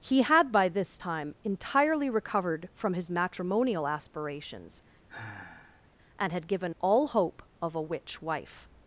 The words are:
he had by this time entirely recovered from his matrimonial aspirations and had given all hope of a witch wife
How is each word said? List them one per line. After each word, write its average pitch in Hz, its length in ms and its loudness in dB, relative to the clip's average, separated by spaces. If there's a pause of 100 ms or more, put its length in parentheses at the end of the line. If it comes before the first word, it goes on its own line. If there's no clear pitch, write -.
he 262 200 4
had 311 280 6
by 202 160 6
this 180 300 -2
time 156 480 -4
entirely 285 640 2
recovered 185 640 0
from 196 200 -2
his 175 180 -4
matrimonial 180 760 0
aspirations 147 960 -6 (1400)
and 185 140 -2
had 165 160 -6
given 175 300 -2
all 233 300 4
hope - 340 0 (180)
of 165 140 -4
a 160 60 -2
witch 160 420 -6
wife - 460 -6 (180)